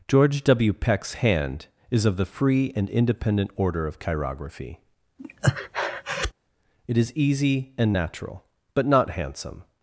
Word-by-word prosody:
George 140 +1 +5
W. 115 -7 +5
Peck's - - -1
hand 70 0 0 0.2
is 115 -2 +2
of 105 -4 +3
the 100 -1 -1
free 135 +6 +1
and 100 -2 -1
independent 110 -4 +1
order 85 -5 -1
of 75 - -8
chirography. 75 -5 -6 2.1
It 120 - -3
is 120 +1 +2
easy 140 -2 +1
and 110 -3 +3
natural, 90 -4 -5 0.3
but - - +2
not - - +5
handsome. 70 +1 -8
110 Hz, 130 wpm, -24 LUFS, 90-135 Hz, 2.1 s, George